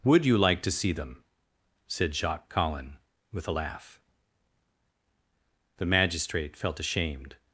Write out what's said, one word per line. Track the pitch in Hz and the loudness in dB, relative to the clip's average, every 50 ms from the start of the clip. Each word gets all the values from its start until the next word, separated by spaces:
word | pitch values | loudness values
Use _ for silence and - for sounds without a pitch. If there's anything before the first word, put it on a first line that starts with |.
| - | 6
"Would | 123 156 170 151 | 6 6 6 6
you | 131 117 | 6 6
like | 104 98 92 90 85 - | 6 6 4 4 2 0
to | 95 | -4
see | - - - 95 | -4 -2 -2 -2
them?" | 82 73 69 64 64 - _ _ _ _ _ _ _ _ _ _ _ _ _ | -2 -4 -6 -10 -12 -18 _ _ _ _ _ _ _ _ _ _ _ _ _
said | _ - - 92 80 73 | _ -4 -2 -2 -2 -2
Jacques | - - 82 80 - _ _ | -4 -4 -4 -4 -6 _ _
Collin, | - 98 85 80 78 69 65 67 69 - _ _ _ _ _ _ | -2 0 0 0 -2 -6 -10 -14 -18 -20 _ _ _ _ _ _
with | - 92 - | -10 -8 -6
a | - | -4
laugh. | 82 78 78 73 - - - - - _ _ _ _ _ _ _ _ _ _ _ _ _ _ _ _ _ _ _ _ _ _ _ _ _ _ _ _ _ _ _ _ _ _ _ _ | -4 -4 -4 -6 -8 -12 -16 -20 -20 _ _ _ _ _ _ _ _ _ _ _ _ _ _ _ _ _ _ _ _ _ _ _ _ _ _ _ _ _ _ _ _ _ _ _ _
The | - 92 | -6 0
magistrate | 85 95 92 95 87 82 80 - - - 85 76 76 - | 2 4 4 4 4 0 -6 -8 -4 -4 -6 -6 -6 -8
felt | - - 90 78 - | -4 -4 -4 -4 -4
ashamed. | 78 - - 98 85 78 71 67 69 - - _ _ _ | -8 -4 -4 -2 -4 -4 -6 -8 -12 -18 -20 _ _ _